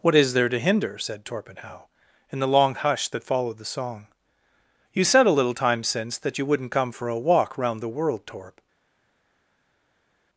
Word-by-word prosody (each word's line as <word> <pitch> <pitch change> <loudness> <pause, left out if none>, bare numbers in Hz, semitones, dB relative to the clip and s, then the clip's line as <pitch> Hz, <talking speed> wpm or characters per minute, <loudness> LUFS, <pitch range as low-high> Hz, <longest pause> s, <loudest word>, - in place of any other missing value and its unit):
"What 170 -2 +3
is 140 -4 +6
there 125 -1 +3
to 125 0 -1
hinder?" 200 - 0
said 105 0 -7
Torpenhow, - - -13 0.4
in 135 - -7
the 135 - 0
long 135 -1 +4
hush 145 -4 0
that - - -7
followed 125 -4 -3
the 110 - -17
song. 120 -4 -6 0.9
"You 185 - +2
said 260 +5 +8
a - - +6
little 135 -6 +2
time 120 -2 0
since 115 +1 -1
that - - -5
you 140 - -2
wouldn't 135 -4 -2
come 130 -3 0
for 120 +1 -8
a 115 -1 -3
walk 170 +9 +2
round 120 -4 -3
the 120 - -6
world, 130 -5 -4
Torp." - - -16
125 Hz, 185 wpm, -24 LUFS, 120-145 Hz, 0.9 s, said